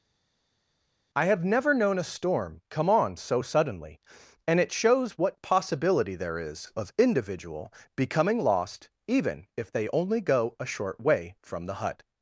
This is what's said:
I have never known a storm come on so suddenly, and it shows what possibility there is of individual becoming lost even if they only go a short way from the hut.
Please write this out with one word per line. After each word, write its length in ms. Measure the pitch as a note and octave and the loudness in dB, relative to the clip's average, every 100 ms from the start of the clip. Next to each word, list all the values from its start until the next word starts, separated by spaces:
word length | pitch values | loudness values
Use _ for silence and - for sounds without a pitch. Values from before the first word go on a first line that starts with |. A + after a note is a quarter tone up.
| _ _ _ _ _ _ _ _ _ _ _ | _ _ _ _ _ _ _ _ _ _ _
I 120 | C#3+ E3+ | -2 2
have 180 | G3+ | 2
never 300 | F3 A#3 D4 | 2 2 2
known 240 | C4+ G3+ F#3+ | 2 2 0
a 40 | |
storm 600 | F3 - F3 D#3 F2 D#2+ _ | -4 -4 0 0 -2 -10 _
come 180 | D#3 E3 | -2 2
on 280 | A3 A2+ F2+ | 4 2 -4
so 260 | - B2 | -2 -2
suddenly, 560 | B2+ D#3 D#3 F#2 D2+ D#2+ _ - - _ - | 2 0 0 -4 -12 -18 _ -20 -20 _ 0
and 120 | E3+ | 2
it 140 | E3+ | 2
shows 460 | - A3 C4 B3 - | 2 4 4 2 -2
what 220 | F#3+ - | -2 -2
possibility 720 | - F#3+ - D3 E3 E3 G2+ | 0 0 2 -2 2 2 0
there 240 | F2+ F2 E2 | -4 -6 -4
is 340 | D#2 D#2 - | -6 -10 -10
of 180 | - G2+ - | -8 -4 2
individual 760 | B3 D#3+ G2 F2+ E2+ D2+ - - - - | 4 2 -2 -10 -8 -12 -12 -18 -12 -4
becoming 420 | B2+ D#3 E3+ A#3 | 0 2 2 2
lost 500 | C3+ F#2+ F#2 - - _ - | 2 2 0 -10 -20 _ -2
even 400 | C4 C3+ D2 - - | 0 0 -6 -10 -10
if 140 | A2+ | -6
they 180 | A#2+ G#2+ | -4 0
only 280 | D3 F#3 A3+ | 0 0 -2
go 340 | E3+ C3 A#2 - | 2 0 0 -4
a 60 | |
short 340 | B2+ - G2 - | -10 -6 -6 -2
way 380 | C#3 A#2+ E2+ - | 0 0 -2 -16
from 240 | - F2 F2 | -12 -10 -8
the 80 | |
hut. 280 | G2 G#2 - _ _ | -6 -6 -8 _ _